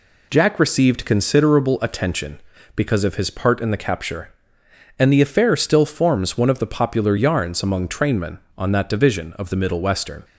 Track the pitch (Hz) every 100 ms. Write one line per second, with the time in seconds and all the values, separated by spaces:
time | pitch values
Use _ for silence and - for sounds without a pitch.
0 | _ _ _ 143 196 202 156 - 131 120
1 | - 104 - 143 151 147 131 131 120 -
2 | 92 85 71 73 - - - - - 107
3 | 98 - 92 - 123 120 113 104 - 90
4 | - 82 - _ _ _ _ _ _ -
5 | 131 139 139 - 233 160 - 151 147 -
6 | 170 120 92 - 123 127 107 - 117 113
7 | 104 101 135 160 87 87 98 95 90 -
8 | 147 113 80 80 _ - 95 101 95 107
9 | 139 98 80 - 95 95 92 87 92 92
10 | - 73 -